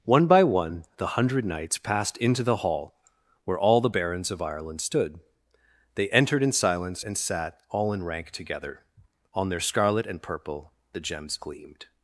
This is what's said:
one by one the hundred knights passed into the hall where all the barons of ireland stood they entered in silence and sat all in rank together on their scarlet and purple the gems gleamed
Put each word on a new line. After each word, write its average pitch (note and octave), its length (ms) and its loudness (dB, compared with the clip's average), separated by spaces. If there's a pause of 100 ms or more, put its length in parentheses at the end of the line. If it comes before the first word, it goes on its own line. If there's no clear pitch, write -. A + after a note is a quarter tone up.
one C#3 220 6
by F#3 180 8
one F2 420 0 (120)
the F#2 100 -2
hundred B2+ 380 0
knights D#2+ 320 -4
passed G#2 400 -2
into B2+ 260 2
the A2+ 140 2
hall D#2 380 -4 (480)
where F#2 160 -2
all A2+ 220 6
the B2 80 2
barons F2+ 440 -2
of F2 120 -6
ireland D#2+ 360 -8
stood E2+ 420 -4 (760)
they G2+ 160 -2
entered C3+ 320 4
in C3+ 100 2
silence F2+ 500 0
and G2+ 160 -8
sat E2 520 -6
all G#2 240 -2
in F#2+ 100 -4
rank E2 280 -8
together D2 520 -10 (500)
on F#2+ 160 0
their F2 120 -2
scarlet G#2 440 2
and F#2 160 -10
purple D2+ 520 -10 (180)
the - 80 -10
gems D2+ 380 -8
gleamed D2+ 480 -16 (180)